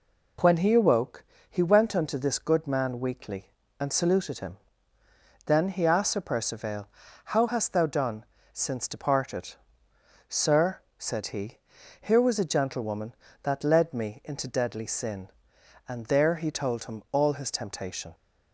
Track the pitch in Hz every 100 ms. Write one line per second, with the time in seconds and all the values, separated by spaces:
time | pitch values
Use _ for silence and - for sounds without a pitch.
0 | _ _ _ - 175 170 196 233 196 117
1 | 123 - _ _ _ - 170 208 220 190
2 | 156 135 139 - - 160 151 135 131 120
3 | 127 123 - 98 _ _ _ _ 139 -
4 | 170 190 180 127 92 95 _ _ _ _
5 | _ _ _ _ - 151 185 185 165 175
6 | 202 208 - 120 - 113 110 104 101 _
7 | - - - 220 233 233 - 180 160 151
8 | 127 107 - _ _ - - 127 - -
9 | - 135 127 104 - - _ _ _ _
10 | _ - _ - - 151 180 185 _ _
11 | - 117 - 110 104 _ _ - - -
12 | - 226 247 220 170 151 135 131 107 104
13 | 110 _ - _ - 139 147 160 160 123
14 | 107 107 - 139 127 127 120 110 110 -
15 | 117 101 92 _ _ _ _ - - 120
16 | 113 139 156 170 160 - 135 117 - 110
17 | _ 143 147 143 135 - 107 - 95 -
18 | 85 82 _ _ _